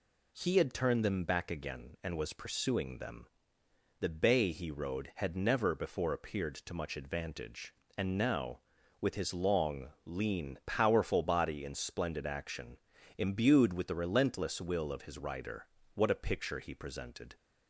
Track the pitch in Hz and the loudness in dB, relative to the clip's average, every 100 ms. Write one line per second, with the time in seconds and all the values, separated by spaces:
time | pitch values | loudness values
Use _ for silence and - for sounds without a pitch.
0 | _ _ _ - 170 185 147 - 127 120 | _ _ _ -4 4 4 4 2 2 4
1 | 107 95 87 90 - 78 69 64 60 - | 4 2 0 -2 -2 -6 -6 -8 -12 -8
2 | 92 82 78 - - - - 117 67 62 | -6 -2 -4 -6 -8 -4 0 0 -2 -6
3 | 58 58 - _ _ _ _ _ _ _ | -10 -12 -18 _ _ _ _ _ _ _
4 | 90 80 107 127 98 82 85 71 69 65 | -4 2 4 6 4 0 -6 -4 -4 -4
5 | 71 - 95 87 101 131 98 78 82 - | -6 -6 -4 0 2 2 2 0 -4 -2
6 | 85 73 - 107 80 69 - 87 76 - | -2 -2 -4 -4 -4 -6 -8 -6 -6 -8
7 | 71 85 82 78 57 - - _ _ - | -6 -6 -4 -8 -12 -12 -18 _ _ -4
8 | 95 95 120 87 64 64 _ _ _ _ | -2 0 0 0 -4 -8 _ _ _ _
9 | 98 - 90 90 95 98 78 71 65 - | -2 0 -4 0 4 4 2 -2 -10 -16
10 | - 87 107 92 71 67 - - 110 110 | -8 -2 0 0 -4 -10 -8 2 6 6
11 | - 92 82 85 82 73 71 71 - - | 4 2 2 2 2 -2 -6 -6 -6 -2
12 | 87 76 71 71 - - 60 - _ _ | -2 -2 -4 -6 -8 -10 -12 -16 _ _
13 | - - 95 101 117 147 117 90 87 82 | -20 -2 -2 4 8 8 8 4 -2 -2
14 | 87 110 135 - 76 - 87 85 76 69 | 2 4 2 0 -4 -4 -2 -2 -2 -6
15 | - 71 71 67 60 55 - _ _ - | -8 -8 -6 -6 -8 -12 -14 _ _ 0
16 | 107 98 - 92 - 71 - 71 71 65 | 2 2 0 -2 -2 -6 -8 -10 -8 -8
17 | 62 - 62 - _ _ | -10 -12 -16 -18 _ _